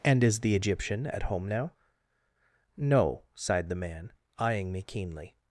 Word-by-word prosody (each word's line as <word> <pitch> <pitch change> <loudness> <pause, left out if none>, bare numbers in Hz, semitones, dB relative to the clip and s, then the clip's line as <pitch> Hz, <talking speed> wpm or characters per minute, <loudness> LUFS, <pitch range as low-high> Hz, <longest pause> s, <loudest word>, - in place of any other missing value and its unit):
"And 135 -4 +7
is 110 -2 +6
the 110 -3 +3
Egyptian 100 +5 0
at - - -5
home 95 -2 -3
now?" 115 +10 -2 1.0
"No," 140 -3 +4
sighed 90 -1 0
the 90 - -2
man, 85 -2 -8 0.3
eyeing 110 -5 0
me 95 0 -5
keenly. 90 -6 -9
100 Hz, 155 wpm, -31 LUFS, 90-115 Hz, 1.0 s, And